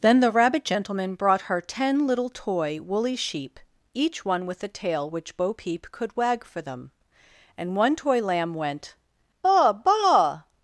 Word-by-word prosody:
Then 225 +3 +7
the 245 -2 +5
rabbit 245 +7 +4
gentleman 195 -4 -3
brought 190 +1 +3
her 180 -2 -2
ten 270 +9 0
little 250 -1 0
toy, 160 -10 -4
woolly 215 +9 -2
sheep, 150 - -6 0.3
each 310 +2 -2
one 180 -1 -1
with 180 +2 -9
a - - -4
tail 170 -7 -4
which 165 +1 -10
Bo 180 +3 -1
Peep 170 -6 -9
could 230 -3 -8
wag 240 -1 0
for 170 - -10
them, 130 -4 -12 0.7
and 180 +3 -6
one 235 +9 +3
toy 270 -6 +1
lamb 170 -4 -1
went: 150 -2 -6 0.5
"Baa! 370 - +6
Baa! 385 - +4
200 Hz, 170 wpm, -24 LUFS, 175-245 Hz, 0.7 s, Then